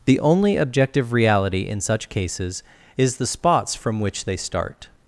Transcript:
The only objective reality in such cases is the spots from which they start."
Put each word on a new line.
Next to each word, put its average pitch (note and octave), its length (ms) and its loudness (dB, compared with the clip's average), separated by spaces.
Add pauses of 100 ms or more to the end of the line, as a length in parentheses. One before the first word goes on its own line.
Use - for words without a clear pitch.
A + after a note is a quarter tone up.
The C3 140 4
only F#3+ 380 2
objective C3+ 540 0
reality G2 560 2
in G#2 140 -6
such - 280 -4
cases F2+ 540 -6 (340)
is C3 200 2
the B2+ 100 -2
spots D#3 480 0
from A2 260 -4
which G2+ 240 -4
they F#2+ 120 -2
start." - 520 -6 (180)